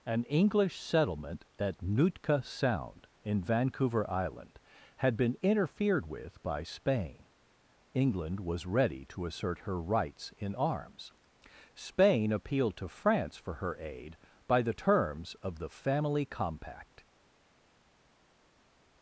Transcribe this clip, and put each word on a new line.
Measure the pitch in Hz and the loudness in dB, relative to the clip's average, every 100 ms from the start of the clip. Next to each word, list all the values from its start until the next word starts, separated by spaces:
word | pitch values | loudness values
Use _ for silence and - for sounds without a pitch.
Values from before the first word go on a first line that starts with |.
An | - 113 | 0 -2
English | 120 151 202 208 196 - | 2 4 4 4 2 -2
settlement | - 160 131 78 76 98 - - | 0 2 2 0 -6 -10 -12 -4
at | 101 90 | -2 -2
Nootka | 90 107 180 - - 147 | 0 4 4 2 0 0
Sound, | - - 131 95 62 - - _ | -2 -2 0 0 -4 -14 -20 _
in | 107 104 | -2 -2
Vancouver | 90 113 127 - 131 113 101 | 2 2 2 2 0 2 0
Island, | 92 90 - - - _ - - - | -2 -2 -6 -18 -20 _ -20 -20 0
had | 131 | 0
been | 110 120 - | 2 0 2
interfered | 185 214 175 - 208 175 76 | 2 2 0 0 0 2 -2
with | 58 60 - | -10 -10 -8
by | 90 76 | -4 -4
Spain. | 87 - - 131 80 - - _ _ _ _ _ _ | -6 -4 -2 0 -2 -10 -20 _ _ _ _ _ _
England | 127 135 95 80 95 | 0 2 2 -2 -4
was | 87 85 | -2 -4
ready | 87 110 117 67 | 0 0 0 -2
to | 69 - | -10 -6
assert | 87 - 98 85 | -6 -4 -4 -4
her | - 92 | -4 -4
rights | 82 107 80 - - - | 0 0 0 -6 -18 -8
in | 101 | -8
arms. | 101 151 110 - - - _ _ _ - - - | -2 -2 -2 -8 -18 -20 _ _ _ -20 -20 -20
Spain | - - - 202 139 107 | -16 -6 4 6 6 2
appealed | 107 - 135 120 - | 0 0 0 0 -2
to | 92 | -10
France | - 208 214 80 - | 0 2 2 0 -6
for | - | -10
her | 80 92 80 | -6 -6 -4
aid | 78 64 73 82 - _ - | -8 -10 -14 -16 -20 _ 0
by | 123 | 2
the | 117 | 2
terms | - - 202 85 73 85 - | 0 2 4 2 -4 -10 -8
of | 98 80 | -8 -6
the | 80 | -10
Family | - 135 143 151 147 | -6 -2 0 0 -2
Compact. | 143 - 90 80 - - - - _ _ _ _ _ _ _ _ _ _ _ _ _ _ _ _ _ _ _ _ | -2 -2 -4 -4 -10 -14 -16 -20 _ _ _ _ _ _ _ _ _ _ _ _ _ _ _ _ _ _ _ _